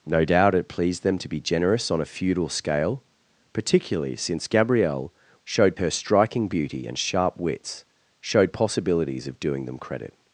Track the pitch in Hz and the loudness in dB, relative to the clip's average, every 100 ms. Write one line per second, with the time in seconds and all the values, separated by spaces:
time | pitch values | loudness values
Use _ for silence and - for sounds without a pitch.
0 | 73 80 80 87 98 92 - - 87 87 | 0 2 4 6 6 4 -2 -2 -2 0
1 | 98 92 - 76 - 85 90 117 - 82 | -2 -2 -4 -6 -2 0 2 0 0 -2
2 | 78 - 92 90 78 - - 73 82 135 | -4 -4 0 0 -2 -4 -2 -2 -2 -4
3 | _ _ _ _ _ - - 185 - 90 | _ _ _ _ _ -6 2 2 2 -4
4 | 69 62 - 82 - 107 113 120 87 69 | -4 -6 -6 -6 0 2 4 2 2 0
5 | 71 _ _ _ - - 98 90 87 - | -6 _ _ _ -4 4 4 4 -2 -2
6 | - 101 110 123 104 87 71 67 58 65 | 2 4 4 0 -2 -2 -2 -6 -8 -6
7 | - 95 90 - 85 - - - _ _ | -2 0 0 -2 -4 -4 -10 -16 _ _
8 | _ _ - 113 95 - 110 - 95 85 | _ _ 0 4 4 2 0 0 0 0
9 | 73 65 67 64 76 69 64 64 - 65 | 0 -4 -10 -6 -4 -4 -6 -10 -10 -10
10 | 50 _ _ | -10 _ _